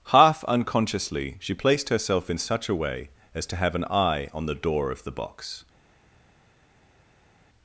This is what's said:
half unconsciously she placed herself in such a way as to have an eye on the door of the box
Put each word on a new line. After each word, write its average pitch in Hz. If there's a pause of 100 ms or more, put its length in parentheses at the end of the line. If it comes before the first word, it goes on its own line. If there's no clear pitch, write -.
half 156
unconsciously 104
she -
placed 139
herself 98
in 85
such -
a 104
way 69 (240)
as 80
to -
have 87
an 87
eye 82
on 78
the 76
door 73
of 64
the 67
box - (2000)